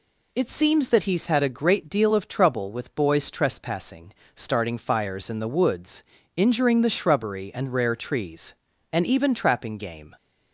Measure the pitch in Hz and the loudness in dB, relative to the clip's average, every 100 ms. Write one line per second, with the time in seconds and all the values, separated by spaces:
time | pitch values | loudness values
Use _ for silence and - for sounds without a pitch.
0 | _ _ _ - 262 - 302 311 262 220 | _ _ _ -4 -4 0 4 4 4 2
1 | - 175 - 151 139 117 156 202 151 202 | 2 -2 2 2 2 0 2 2 0 0
2 | 214 214 - - 175 117 98 113 - - | 2 2 -2 2 4 4 -6 -8 -8 0
3 | 143 147 - - 139 - - 101 - 82 | 2 2 -2 -2 -2 -2 -8 -8 -8 -18
4 | 87 _ _ - - 123 117 117 - 113 | -20 _ _ -18 -2 0 0 -4 -2 -2
5 | 104 95 - 110 110 147 170 90 90 - | -2 -6 -6 -6 -4 0 0 0 -10 -20
6 | _ _ _ - 214 226 247 233 233 - | _ _ _ 0 0 2 2 4 2 0
7 | 175 139 107 98 98 120 135 123 120 117 | 2 2 0 -6 -8 -6 -4 0 0 -2
8 | - 131 90 80 - _ _ _ _ 165 | -4 -4 -4 -10 -18 _ _ _ _ -2
9 | 180 262 277 240 147 123 113 107 95 80 | 2 2 2 2 0 0 -4 -8 -10 -12
10 | 76 - _ _ _ | -18 -20 _ _ _